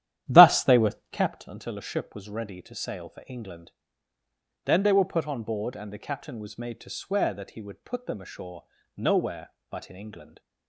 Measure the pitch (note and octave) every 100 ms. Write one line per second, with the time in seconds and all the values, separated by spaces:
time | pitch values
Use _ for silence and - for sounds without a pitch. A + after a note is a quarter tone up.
0 | _ _ - C3 E3+ - - B2 A2 -
1 | _ - F#3 - - G2+ - G2+ - D#3+
2 | - G2+ G2+ G#2+ G#2 F2+ - A2+ - G2
3 | E2+ - - B2+ G2 E2+ E2+ _ _ _
4 | _ _ _ _ _ _ - F3 G3+ G3
5 | F#3+ E3+ D3+ C3 A2 G#2+ A2 G2+ G#2 G#2
6 | - C3+ - A#2+ G#2 - A#2+ A#2 - -
7 | - G3 D3 F#2+ G2 - G2+ G2 - B3
8 | - A2+ F#2+ - F2+ E2+ _ _ _ -
9 | B2 F#3+ A#2 E2+ E2 _ _ F#2 - F#2
10 | G#2+ F2 D2+ - _ _